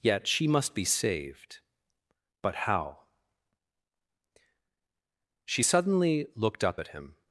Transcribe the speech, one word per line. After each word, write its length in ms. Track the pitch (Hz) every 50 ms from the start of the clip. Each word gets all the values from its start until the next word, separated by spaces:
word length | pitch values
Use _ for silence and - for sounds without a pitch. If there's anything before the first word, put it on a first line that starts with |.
Yet 260 | - 117 101 98 -
she 200 | - - - 160
must 260 | 151 151 143 139 - -
be 120 | 107 92
saved. 720 | - - - - 113 92 78 71 69 69 - - _ - - _ _ _ _ _ _ _ _ _ _ _ _ _ _ _ _
But 140 | - 98 -
how? 440 | - - 110 104 87 78 71 69 - _ _ _ _ _ _ _ _ _ _ _ _ _ _ _ _ _ _ _ _ _ _ _ _ _ _ _ - _ _ _ _ _ _ _ _ _ _ _ _ _ _ _ _ _ _ _ _ _
She 180 | - - -
suddenly 680 | - - - 175 175 196 196 185 175 165 156 151 143 - _
looked 280 | 110 107 110 - - 110
up 180 | 92 85 -
at 100 | 80 -
him. 280 | - 76 71 67 78 _ _ _